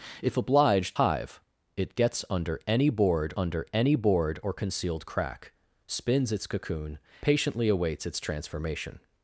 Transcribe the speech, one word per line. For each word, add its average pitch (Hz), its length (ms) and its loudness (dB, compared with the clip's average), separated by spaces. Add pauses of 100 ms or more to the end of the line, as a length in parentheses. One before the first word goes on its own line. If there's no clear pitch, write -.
(200)
If - 160 0
obliged 123 600 4
hive, 80 420 0 (360)
it 95 180 -2
gets - 360 0
under 85 360 0
any 131 240 4
board 90 460 2
under 85 360 -2
any 131 240 2
board 90 460 2
or 98 100 -2
concealed 87 520 -4
crack, - 480 -6 (340)
spins 123 460 0
its 101 140 -4
cocoon, 78 520 -4 (220)
patiently 123 480 0
awaits 85 360 0
its 85 140 -6
transformation. 78 800 -6 (240)